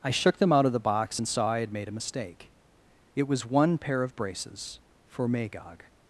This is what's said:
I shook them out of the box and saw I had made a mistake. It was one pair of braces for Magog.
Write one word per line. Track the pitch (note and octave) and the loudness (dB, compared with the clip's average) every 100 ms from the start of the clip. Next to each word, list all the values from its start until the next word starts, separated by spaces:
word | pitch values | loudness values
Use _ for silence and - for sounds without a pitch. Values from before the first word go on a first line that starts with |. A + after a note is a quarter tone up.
I | C3+ | -2
shook | - F#3 - | 2 2 4
them | F#3+ | 6
out | C#3+ | 6
of | C3+ | 6
the | A#2+ | 2
box | G#2+ G#2 A2 - | 0 0 -2 -4
and | A2+ | -2
saw | - A2 | 0 0
I | A2+ | 0
had | A2 | -4
made | G#2 G2+ | -6 -6
a | G#2+ | -8
mistake. | - C3+ F#2+ F2 - _ _ _ _ _ _ | -8 -8 -10 -14 -20 _ _ _ _ _ _
It | - C#3+ | -4 0
was | C3+ A#2 | 0 2
one | C#3 D#3+ E3+ | 4 4 2
pair | - C3 | -2 -4
of | B2+ | -4
braces | - G2 F2+ - - - - _ _ _ | -4 -6 -6 -12 -12 -14 -16 _ _ _
for | - A#2+ | -4 -2
Magog. | A#2+ A2 F2 F2 F2 - _ | -2 -4 -10 -14 -18 -20 _